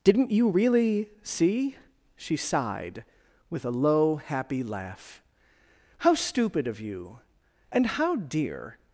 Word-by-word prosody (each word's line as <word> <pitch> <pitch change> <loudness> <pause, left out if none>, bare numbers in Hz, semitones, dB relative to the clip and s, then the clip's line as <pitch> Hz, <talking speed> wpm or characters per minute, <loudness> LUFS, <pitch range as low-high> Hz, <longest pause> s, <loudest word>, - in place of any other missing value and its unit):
"Didn't 235 +6 +6
you 225 +2 +5
really 220 +1 +3
see?" 240 +13 +1 0.4
she - - -3
sighed, - - -3 0.5
with - - -7
a 120 - -2
low, 155 +4 +3
happy 135 -2 -4
laugh. 95 -5 -10 0.8
"How 340 0 +6
stupid 240 - 0
of 110 -3 -5
you! 95 -5 -10 0.5
And 250 -1 +3
how 315 +9 +1
dear!" 155 - -5
185 Hz, 120 wpm, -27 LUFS, -, 0.8 s, Didn't